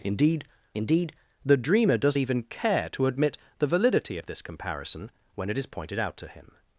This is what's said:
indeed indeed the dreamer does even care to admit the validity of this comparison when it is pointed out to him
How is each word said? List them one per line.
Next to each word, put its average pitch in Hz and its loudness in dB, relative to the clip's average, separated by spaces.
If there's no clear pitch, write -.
indeed 143 2
indeed 156 0
the 139 6
dreamer 151 4
does 139 2
even 127 0
care 139 -2
to 131 -2
admit 135 0
the 147 4
validity 175 2
of 80 -8
this - -10
comparison 82 -8
when 95 -4
it 107 -2
is 135 -6
pointed 87 -8
out 92 -4
to 80 -14
him - -20